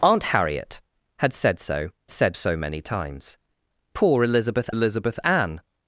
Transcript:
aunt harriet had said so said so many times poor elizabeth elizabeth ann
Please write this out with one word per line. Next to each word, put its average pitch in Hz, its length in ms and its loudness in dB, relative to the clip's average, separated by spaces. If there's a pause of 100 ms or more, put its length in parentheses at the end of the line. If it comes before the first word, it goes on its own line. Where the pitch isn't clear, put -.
aunt 208 200 4
harriet 78 580 -2 (380)
had 131 140 0
said 98 260 0
so 76 300 -4 (200)
said 95 260 0
so 85 240 0
many 78 240 -6
times 76 580 -8 (560)
poor 147 280 4
elizabeth 120 480 2
elizabeth 113 540 -2
ann 117 380 0 (260)